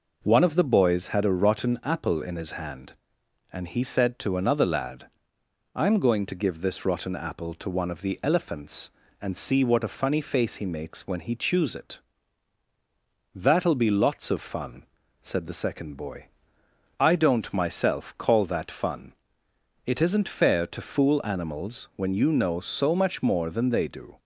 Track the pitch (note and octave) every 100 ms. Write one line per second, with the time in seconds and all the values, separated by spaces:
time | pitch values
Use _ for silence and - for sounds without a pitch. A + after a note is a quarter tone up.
0 | _ _ G#2+ A#2 - D#3 D3+ A2 F#2 F2+
1 | - G#2 G2+ F#2 G2+ G#2+ B2 A#2+ C3 D#3+
2 | G#2+ E2 F2 F2 E2 - D2+ C2 C2+ -
3 | _ _ _ _ _ F2+ F2 A#2 B2 -
4 | A#2+ A#2+ G#2 F2+ G2 D3 G2+ D2+ B1+ B1+
5 | - _ _ _ _ _ _ - E3+ G#3+
6 | C3 G#2+ G2 F2+ G2 D#2+ F#2+ - F#2+ F2
7 | F#2+ F2+ E2 - E2+ E2 G2+ F2+ F2+ E2+
8 | G2 F#2+ C#3 E3+ - D2 D2 - - _
9 | _ _ G2+ F#2 - C3+ B2+ A#2 G#2+ -
10 | C3+ D3+ - C3 A#2 - G2 D#2+ D#2+ -
11 | - F2+ E2+ A#2+ - F3+ C#3+ - - -
12 | _ _ _ _ _ _ _ _ _ _
13 | _ _ _ F#2+ G2+ E3+ F3+ C#3 A2+ G2+
14 | B2 - - F#3+ - E2+ C#2 A#1+ - _
15 | _ _ - F#2+ D#2+ E2+ G2 - D#2+ C#2
16 | C#2+ B1+ - _ _ _ _ _ _ _
17 | C#3+ F3 D3+ A#2+ - G2 F2 - A#2+ -
18 | - - - A2+ F2+ E2+ - - F#2 C#2+
19 | - _ _ _ _ _ _ _ - B2
20 | F3 G#3 G3 - D3+ F2 E2+ - - -
21 | C#3 D3 G#2 F#2 E2 D2 F#2+ B2 - -
22 | F#2+ F#2+ D3 D3 F#2+ F2 - - C#3+ F3+
23 | F#3+ - B2 F2+ E2 F#2+ B2 A#2 D#2 -
24 | A#1+ -